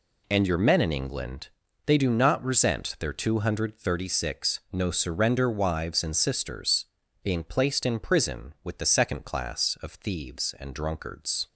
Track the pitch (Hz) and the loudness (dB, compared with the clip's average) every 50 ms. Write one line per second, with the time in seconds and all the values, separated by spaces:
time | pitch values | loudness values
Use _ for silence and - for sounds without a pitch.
0 | _ _ _ _ _ _ 101 98 98 90 87 82 98 131 180 180 117 85 76 67 | _ _ _ _ _ _ 2 4 4 4 4 4 6 6 6 6 4 2 0 -2
1 | 67 67 69 65 62 62 65 67 - - _ _ _ _ _ _ _ - 151 147 | -2 -4 -4 -6 -6 -6 -8 -10 -12 -18 _ _ _ _ _ _ _ 2 4 4
2 | 135 123 117 113 127 143 170 - 117 127 127 - - 110 76 52 - - - - | 4 4 4 4 4 4 4 2 -2 0 2 2 2 2 2 0 -4 -10 -8 -4
3 | - 76 - - - 113 110 107 104 113 107 104 110 110 - _ - 98 87 85 | -4 -4 -4 -2 0 0 2 2 2 2 2 0 -2 -4 -6 _ -2 0 0 0
4 | 92 90 - - - 78 67 _ - - - - _ _ - 92 90 90 85 - | -2 -2 -2 -2 -2 -2 -4 _ -4 -4 -4 -4 _ _ -2 0 0 0 0 0
5 | - 87 82 85 107 117 123 123 127 123 110 101 101 92 82 80 82 85 82 - | -2 -2 2 2 2 4 4 2 2 0 2 2 0 2 2 0 -2 -2 -2 -2
6 | - 80 - - - - - - - - 62 50 - - - - - _ _ _ | -2 0 0 0 0 0 0 -2 -6 -6 -8 -6 -2 -2 -2 -2 -2 _ _ _
7 | _ _ _ _ _ 101 90 82 78 - - 131 131 143 139 - - 127 117 107 | _ _ _ _ _ -2 -2 -2 -2 -2 0 0 0 2 0 0 -2 0 -2 -2
8 | - - 185 170 - - 62 57 57 69 - _ _ 87 - - 78 - - - | 0 2 2 2 2 0 -4 -8 -10 -14 -18 _ _ -10 -8 -2 0 2 2 2
9 | 120 - - 69 - - - 67 62 58 - - - - - - - - - - | 2 0 -2 -8 -6 -4 -4 -4 -4 -4 -4 -4 -2 -4 -2 -6 -10 -12 -12 -8
10 | - 107 95 80 69 62 62 - - - - - 67 69 65 73 76 78 80 - | -6 -4 -4 -4 -6 -10 -8 -6 -6 -6 -6 -8 -10 -8 -6 -4 -2 -2 -2 -4
11 | - - - - _ - - - - _ _ | -8 -12 -12 -10 _ -8 -6 -6 -6 _ _